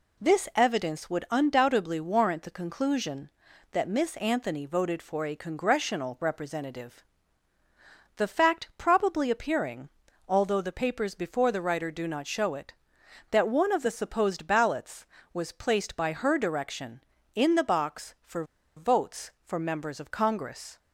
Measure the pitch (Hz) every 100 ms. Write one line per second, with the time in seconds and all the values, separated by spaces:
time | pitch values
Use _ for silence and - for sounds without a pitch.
0 | _ _ 233 392 - - 240 226 170 156
1 | - 175 - 240 294 262 269 247 165 165
2 | 160 220 214 160 - - 175 - 269 277
3 | 175 139 147 _ _ - _ 180 156 220
4 | 330 - 214 247 208 151 139 175 180 165
5 | - 156 156 151 170 156 190 294 - 185
6 | 127 120 160 - 143 156 139 127 120 -
7 | _ _ _ _ _ _ _ _ - -
8 | _ - 208 - 320 330 - - - 370
9 | 392 320 262 233 - 311 147 120 135 _
10 | _ _ - 190 196 196 180 - 247 240
11 | 202 - 175 247 247 202 175 170 165 160
12 | 165 151 139 - 208 139 - _ _ _
13 | - - _ 220 196 254 403 370 240 -
14 | 208 226 202 180 156 208 226 131 - -
15 | - - _ 175 165 - - 214 - -
16 | 160 156 262 311 196 151 139 - 123 117
17 | _ _ _ - 294 330 285 170 151 -
18 | - _ _ 170 156 _ _ - 165 240
19 | - - - _ - 170 165 160 151 139
20 | 143 - 220 214 127 - - - _